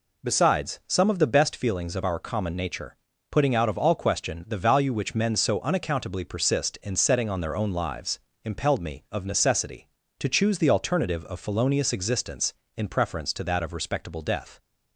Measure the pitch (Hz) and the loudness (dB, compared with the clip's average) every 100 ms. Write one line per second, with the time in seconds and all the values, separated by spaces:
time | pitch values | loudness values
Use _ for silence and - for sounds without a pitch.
0 | _ _ 123 - 170 85 71 - _ - | _ _ -4 4 4 4 -2 -10 _ 2
1 | 196 190 139 139 151 - 120 90 85 92 | 2 4 4 4 4 0 -2 0 -2 -2
2 | 92 85 - 113 87 87 92 - 69 _ | -2 -2 -2 -2 -2 -2 -4 -6 -12 _
3 | _ _ _ 151 139 117 113 95 151 165 | _ _ _ 2 4 4 2 2 2 2
4 | 113 87 - 82 95 104 107 139 139 110 | 2 0 -4 -8 -6 0 4 4 2 0
5 | 98 113 113 107 - 104 117 175 - 139 | -2 0 0 0 0 0 0 -2 -2 -4
6 | 98 92 87 87 - 90 - - 104 95 | -2 -6 -6 -4 0 0 -2 -6 -4 0
7 | - 123 110 95 82 78 107 87 82 58 | 2 2 2 -2 -2 0 0 0 -2 -4
8 | - - _ _ 110 101 139 127 82 71 | -8 -10 _ _ -8 -2 0 0 -2 -8
9 | _ 101 95 101 143 - - 64 _ _ | _ -6 -2 0 2 0 -4 -12 _ _
10 | _ _ 131 - 202 190 151 101 - - | _ _ -2 2 2 4 4 4 2 0
11 | 87 82 - 90 - 104 131 143 135 107 | 0 -2 -4 -8 -2 0 2 2 0 -2
12 | 92 120 - 65 - _ _ - 104 - | -2 -2 -4 -6 -6 _ _ -6 -2 0
13 | 113 85 73 - 87 87 80 82 - - | 0 -2 -6 -4 -2 -2 -2 -6 -4 -6
14 | - 80 78 87 - - _ _ _ | -6 -6 -4 -4 -6 -20 _ _ _